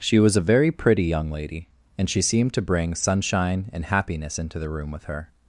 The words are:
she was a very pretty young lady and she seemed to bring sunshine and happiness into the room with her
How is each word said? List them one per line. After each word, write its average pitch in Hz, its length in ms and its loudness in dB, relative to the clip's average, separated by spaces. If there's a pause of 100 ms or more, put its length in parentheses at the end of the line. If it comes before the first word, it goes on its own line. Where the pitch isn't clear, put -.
she - 160 2
was 107 180 6
a 101 60 4
very 123 300 4
pretty 104 320 2
young 80 260 0
lady 76 380 -8 (280)
and 95 140 -2
she 92 140 0
seemed 120 300 2
to 120 80 0
bring 85 340 0
sunshine 95 760 0
and 85 140 -6
happiness 85 540 -4
into 82 200 -6
the 78 120 -6
room 76 220 -6
with 76 120 -12
her 76 260 -8 (180)